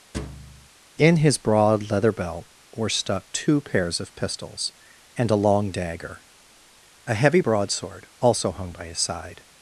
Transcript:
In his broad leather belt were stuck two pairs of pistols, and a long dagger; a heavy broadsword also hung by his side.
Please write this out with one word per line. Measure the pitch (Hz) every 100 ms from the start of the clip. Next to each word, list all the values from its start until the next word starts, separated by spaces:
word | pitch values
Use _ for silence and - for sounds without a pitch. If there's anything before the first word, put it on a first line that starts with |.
| _ - - - - - - _ _ -
In | 151 170
his | 151 123
broad | 117 107 107 107 104
leather | 101 110
belt | 101 90 85 - _ _
were | - 107
stuck | - - 95 -
two | - - 147
pairs | - 120 87 -
of | 98 -
pistols, | - - - 107 - _ - - _ -
and | 113
a | 107
long | 104 101 104
dagger; | 90 87 85 69 - _ _ _ _ _ _ _ _ -
a |
heavy | 104 143 175
broadsword | 127 110 101 - 92 95 - _
also | 123 110 107
hung | 85 90
by | 85
his | 82 85
side. | - 85 78 - - _